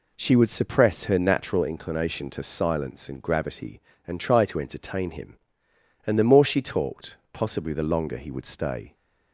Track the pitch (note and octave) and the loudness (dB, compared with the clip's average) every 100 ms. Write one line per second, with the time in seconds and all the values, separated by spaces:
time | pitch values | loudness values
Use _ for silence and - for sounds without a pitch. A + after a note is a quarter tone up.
0 | _ - - B2 A2+ - G#2+ - A#2 - | _ -8 4 6 6 2 0 4 4 2
1 | - F#2+ F2+ F#2 - F#2+ D2+ D#2+ - D#2+ | 0 2 4 0 0 0 0 -4 -6 -2
2 | E2 - C#2 - - - E2+ D#2 C2+ C#2 | -2 -4 -8 -6 -6 -2 0 0 -4 -10
3 | - C#2 - D#2+ D#2 - - G#1+ _ _ | -12 -8 -2 -2 -2 -8 -10 -14 _ _
4 | - F2 - A#2+ G#2 E2 C#2 - - F#2+ | -10 -8 2 4 4 -2 -6 -8 -8 -6
5 | F2+ D2+ - - _ _ _ _ _ _ | -6 -8 -14 -18 _ _ _ _ _ _
6 | - G#2+ A2 C#3 C#3+ C#3+ - - C2+ - | -2 2 8 8 8 0 -2 -4 -4 -8
7 | - - _ - A2 - D#2+ D2+ D#2 E2 | -16 -20 _ -6 -4 -4 -4 -4 -2 -2
8 | D#2 B1 C#2+ C2 - - D2 A#1+ A1 _ | -2 -8 -8 -10 -8 -6 -6 -6 -12 _
9 | _ _ _ | _ _ _